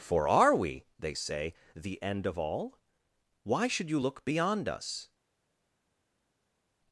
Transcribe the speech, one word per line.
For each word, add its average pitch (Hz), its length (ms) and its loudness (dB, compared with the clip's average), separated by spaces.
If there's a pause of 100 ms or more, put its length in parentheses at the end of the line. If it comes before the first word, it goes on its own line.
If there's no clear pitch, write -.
'For 78 260 2
are 220 280 6
we,' 73 300 -2 (120)
they 78 160 -6
say, 76 400 -4 (220)
'the 87 260 -8
end 98 240 -4
of 87 120 0
all? 101 400 -4 (680)
Why 160 240 2
should 180 220 -4
you 151 100 2
look 135 260 -2
beyond 165 460 0
us? - 400 -8 (1800)